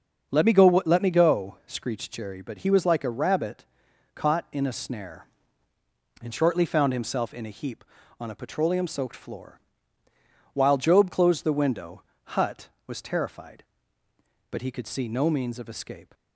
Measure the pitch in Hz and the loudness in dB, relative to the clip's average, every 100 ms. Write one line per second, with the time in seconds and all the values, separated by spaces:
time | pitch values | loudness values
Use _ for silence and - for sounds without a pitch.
0 | _ _ _ 143 196 190 190 180 165 175 | _ _ _ 2 4 8 8 6 2 2
1 | 190 170 170 117 95 - _ - 127 110 | 4 4 4 4 -2 -14 _ -8 -6 -6
2 | - - 101 95 95 104 190 196 175 160 | -10 -10 -10 -10 -12 -4 2 2 4 0
3 | 127 117 160 190 110 - _ _ _ _ | -2 -2 0 0 -2 -8 _ _ _ _
4 | _ - 151 165 - 143 139 120 - 110 | _ -2 0 0 -4 -4 -4 -4 -10 -10
5 | 95 82 - _ _ _ _ _ _ _ | -10 -16 -20 _ _ _ _ _ _ _
6 | _ _ 117 - 165 170 175 156 139 127 | _ _ -12 0 0 2 0 2 2 0
7 | 113 131 117 127 110 - 143 113 _ _ | -4 -4 -4 -6 -10 -8 -10 -10 _ _
8 | _ _ 117 107 120 - 165 180 180 - | _ _ -10 -10 -10 -2 0 0 -2 -4
9 | 131 - - 101 92 - _ _ _ _ | -6 -8 -14 -14 -14 -20 _ _ _ _
10 | _ _ _ _ _ 139 135 139 156 190 | _ _ _ _ _ 2 2 4 6 6
11 | 190 - 175 165 156 147 143 98 85 90 | 4 4 2 2 -2 0 0 -2 -8 -16
12 | _ _ - - 123 117 - _ - 123 | _ _ -6 -2 -2 -4 -20 _ -14 -12
13 | - 175 139 - 82 - _ _ _ _ | -6 -4 -4 -8 -18 -20 _ _ _ _
14 | _ _ _ _ _ 120 127 - 113 - | _ _ _ _ _ -6 -6 -6 -8 -6
15 | 117 120 156 147 123 117 113 107 - 90 | -4 0 0 0 -4 -6 -12 -12 -12 -14
16 | 90 _ _ | -16 _ _